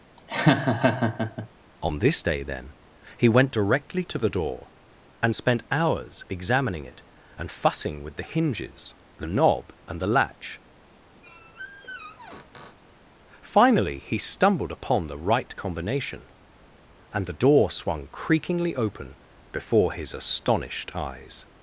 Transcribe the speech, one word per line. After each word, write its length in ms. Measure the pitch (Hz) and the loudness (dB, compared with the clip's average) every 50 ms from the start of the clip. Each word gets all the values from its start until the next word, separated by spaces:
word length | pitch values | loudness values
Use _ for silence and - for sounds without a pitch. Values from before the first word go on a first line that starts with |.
| _ - - - - - - - - 156 135 - - 135 117 113 - 127 117 - 120 113 - - 113 110 - - 110 - - - - - - - | _ -20 -20 -20 -12 -6 -4 4 4 4 4 4 2 0 0 4 2 2 2 2 0 0 0 -2 -6 -6 -6 -10 -14 -14 -18 -20 -20 -20 -14 -4
On 200 | - - 73 73 | -4 -4 -2 2
this 240 | 107 143 165 - | 2 2 2 2
day, 200 | - 92 78 71 | 0 0 -2 -2
then, 300 | 69 71 67 64 62 69 - - - - - - - - - - | -4 -6 -8 -10 -10 -16 -18 -20 -20 -20 -20 -20 -20 -20 -2 4
he 100 | 120 117 | 4 6
went 220 | 110 123 135 135 | 6 6 4 4
directly 540 | - 113 101 98 120 147 - - - 185 180 | 2 0 2 2 2 0 0 -4 -6 -6 -6
to 120 | - - 143 | -4 -4 -2
the 120 | 113 101 | -2 0
door 380 | - 95 82 71 64 62 - - - - - - - - - - - - | 0 0 -2 -2 -4 -8 -12 -20 -20 -20 -20 -20 -20 -20 -20 -20 -6 -2
and 140 | - 117 110 | -2 0 0
spent 300 | - - 127 123 113 - - | 0 0 0 0 0 -2 -4
hours 520 | 135 147 165 160 117 73 60 - - - - - | -2 0 2 0 0 -2 -4 -10 -14 -16 -10 -8
examining 540 | 98 87 90 90 123 135 135 113 92 78 69 | -8 -6 -2 0 0 2 2 0 -4 -6 -8
it 180 | 62 - - - - - - - - - | -12 -16 -20 -20 -20 -20 -20 -20 -18 -10
and 140 | - 85 82 | -10 -10 -10
fussing 500 | - - - 165 - - - 92 76 73 | -10 0 0 0 0 0 -4 -4 -4 -6
with 160 | 71 73 - | -10 -10 -10
the 60 | - | -10
hinges, 720 | - - - 160 165 151 117 - 67 - - - - - - - - - - - | -12 -4 -2 0 0 0 0 -2 -6 -10 -10 -12 -12 -12 -12 -18 -20 -20 -12 -10
the 80 | 78 | -6
knob 460 | 82 90 123 160 139 82 60 - - - - - - | -2 0 4 4 4 2 2 -4 -14 -20 -20 -12 -10
and 120 | 85 85 | -6 -4
the 60 | 92 | -2
latch. 540 | 98 117 135 101 - - - - - - - - - - - - - - - - - - - - - 1077 1077 1077 1077 - 1077 1077 1077 1077 1077 1077 1077 1077 1077 1077 1077 1077 - 960 784 - - - - - - - - - - - - - - - - - - - - - - | 2 2 2 2 0 -4 -14 -14 -14 -14 -16 -18 -20 -20 -20 -20 -20 -20 -20 -20 -20 -20 -20 -20 -20 -20 -20 -20 -20 -16 -16 -16 -16 -16 -20 -16 -16 -14 -14 -14 -16 -16 -18 -18 -18 -18 -18 -20 -20 -20 -18 -18 -18 -20 -20 -20 -20 -20 -20 -20 -20 -20 -20 -20 -20 -20 -20
Finally 600 | - - - 202 233 262 240 151 101 80 69 69 | -18 2 6 6 8 8 6 4 4 0 -2 -6
he 160 | - - - | -4 -4 -2
stumbled 540 | - - - - - - 202 202 139 90 76 | 0 2 0 2 4 4 4 4 4 0 -4
upon 360 | - - - - 131 104 82 | -6 -8 -2 0 0 0 0
the 100 | 76 71 | -2 -6
right 380 | 73 80 95 113 131 - - - | -4 2 2 2 2 2 -4 -12
combination, 680 | - - 98 85 85 82 101 127 139 - - - - - - - - - - - - - - - - - - - - - - | -6 -4 -4 -4 -2 -2 -2 -2 -2 -4 -6 -10 -12 -14 -20 -20 -20 -20 -20 -20 -20 -20 -20 -20 -20 -20 -20 -20 -20 -20 -6
and 140 | - 104 95 | -4 -4 -4
the 140 | - 87 - | -4 -2 4
door 300 | 120 135 147 139 107 90 | 4 6 8 6 6 4
swung 380 | - - - 98 80 76 69 - | 0 -2 -2 -2 -2 -2 -6 -10
creakingly 640 | - - - - 160 156 - - 175 170 175 175 - | -12 -12 0 0 0 0 2 -2 -2 -2 -2 -2 -2
open 420 | - 113 104 - - 71 65 67 - - - - - - - | -2 -2 -2 -2 -6 -14 -14 -14 -18 -20 -20 -20 -20 -20 -8
before 400 | - - - - 117 110 92 85 | -8 -8 -2 2 4 4 4 4
his 220 | - - 78 - - | 0 -6 -8 -8 -8
astonished 840 | 67 - - - - - 127 113 101 - 123 - - - - - | -6 -4 -2 -2 0 2 0 0 0 -2 -6 -8 -10 -10 -8 -6
eyes. 500 | 90 78 69 65 64 64 - - - - - - - | -6 -6 -6 -8 -12 -10 -10 -10 -10 -10 -18 -20 -20